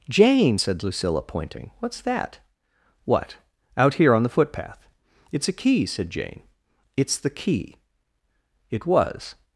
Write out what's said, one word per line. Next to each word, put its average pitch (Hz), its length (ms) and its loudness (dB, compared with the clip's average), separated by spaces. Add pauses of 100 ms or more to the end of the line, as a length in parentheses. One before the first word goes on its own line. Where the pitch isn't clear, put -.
"Jane," 190 500 6
said 90 260 -2
Lucilla, 87 380 -2
pointing, - 580 -10
"what's 240 220 -8
that?" - 380 -6 (640)
"What?"" - 300 -2 (400)
Out 135 200 2
here 143 180 6
on 113 100 4
the 123 60 0
footpath."" - 580 -4 (440)
It's 147 180 -4
a 185 40 -6
key," 240 320 0
said 90 240 -6
Jane." - 340 -10 (520)
It's - 220 0
the - 120 -4
key." - 480 -4 (920)
It 110 160 -6
was. 165 500 0 (200)